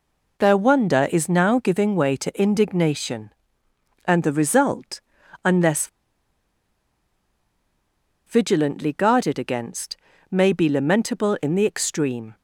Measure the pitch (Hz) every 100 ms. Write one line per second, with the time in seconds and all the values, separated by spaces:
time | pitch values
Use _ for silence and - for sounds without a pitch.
0 | _ _ _ _ 202 202 220 285 202 135
1 | 143 175 151 175 185 247 190 180 208 190
2 | 139 135 - - 202 208 208 180 165 143
3 | - 117 107 _ _ _ _ _ _ _
4 | - 175 160 143 151 269 277 - - -
5 | _ _ _ - 185 180 170 147 - _
6 | _ _ _ _ _ _ _ _ _ _
7 | _ _ _ _ _ _ _ _ _ _
8 | _ _ _ 233 190 175 147 - 151 139
9 | 202 247 175 135 123 120 117 - - -
10 | _ _ _ 185 190 175 160 139 139 214
11 | 220 233 208 208 143 180 208 - - -
12 | 143 120 110 -